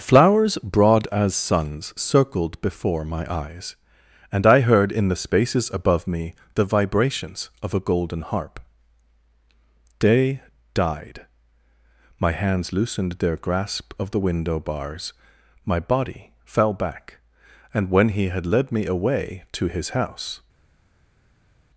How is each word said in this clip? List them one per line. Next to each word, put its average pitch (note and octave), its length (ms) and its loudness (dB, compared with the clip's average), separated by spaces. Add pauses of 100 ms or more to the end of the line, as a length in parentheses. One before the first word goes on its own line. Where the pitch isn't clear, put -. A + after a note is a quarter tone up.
Flowers G3 600 6
broad G#2+ 480 4
as G2+ 240 0
suns D2+ 600 -2
circled G2 640 0
before F2 460 -4
my D#2+ 260 -6
eyes, E2 440 -8 (560)
and G2+ 160 2
I B2+ 140 8
heard G#2+ 300 4
in G2+ 180 0
the F2+ 60 2
spaces A#2 560 0
above F2+ 360 0
me E2+ 260 -6 (220)
the G#2+ 100 2
vibrations G2+ 880 -2 (100)
of G2+ 140 -6
a F#2+ 60 0
golden F2 400 -2
harp. E2 400 -8 (1400)
Day C3 420 2 (320)
died. D2+ 540 -4 (920)
My E2+ 140 0
hands F#2 400 -2
loosened F#2+ 480 -2
their E2 180 0
grasp - 640 -6
of G2 120 -6
the G#2 100 -2
window E2+ 420 -2
bars; D2+ 540 -10 (500)
my F2+ 140 0
body B2 640 -4
fell G#2+ 300 0
back, - 440 -10 (540)
and F#2+ 180 -2
when G2+ 180 6
he G2 200 -2
had F2+ 160 -6
led A#2+ 260 0
me G#2+ 140 -2
away F#2 680 -4
to - 140 -4
his E2+ 300 -6
house..." - 460 -6 (1300)